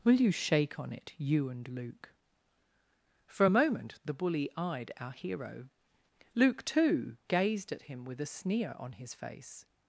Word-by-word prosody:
Will 245 +2 +8
you 240 -6 +6
shake 150 -3 +2
on - - -7
it 120 +2 -12
you 145 -2 +1
and 125 0 -10
Luke?" 125 -1 -11 1.1
For 195 - +4
a - - +10
moment 235 +5 +3
the 150 - -3
bully 155 -1 -1
eyed 165 -8 -4
our 125 0 -9
hero. 125 +1 -8 0.7
Luke, 255 +1 +5
too, 315 - +2
gazed 195 +2 +1
at - - -7
him 125 -4 -12
with 130 +2 -9
a - - -2
sneer 190 +4 -3
on 125 - -10
his 125 -2 -11
face. - - -13
150 Hz, 165 wpm, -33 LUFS, 125-210 Hz, 1.1 s, a